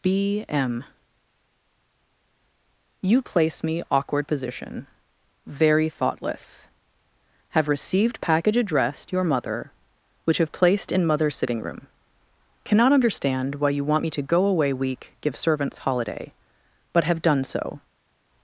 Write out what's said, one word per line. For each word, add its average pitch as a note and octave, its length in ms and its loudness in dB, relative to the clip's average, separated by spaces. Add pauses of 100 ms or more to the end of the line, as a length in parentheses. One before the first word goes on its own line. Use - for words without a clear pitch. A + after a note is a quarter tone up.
B G3 480 0
M B2 340 -2 (2250)
You G#3+ 180 4
place D#3+ 420 0
me E3 280 -2
awkward C#3+ 360 0
position. B2+ 600 -6 (580)
Very D#3 440 2
thoughtless. - 760 -6 (840)
Have D#3 180 0
received F#3+ 520 0
package E3+ 380 0
addressed D3 540 -2
your F#3 120 -2
mother B2+ 480 -2 (520)
which D#3+ 140 0
have D#3+ 160 0
placed F#3+ 360 2
in F#3 140 2
mother's D3+ 320 0
sitting A#2 240 -2
room. - 280 -10 (760)
Cannot A#3+ 300 6
understand C#3 600 0
why C#3+ 120 0
you C#3+ 160 0
want D3+ 220 0
me E3 80 -4
to D3+ 100 -4
go E3+ 240 2
away D#3+ 260 2
week C3 500 -4
give D3 140 -2
servants D3 440 -2
holiday - 540 -4 (600)
but E3 120 4
have E3 180 0
done C#3 200 4
so. - 380 -6 (640)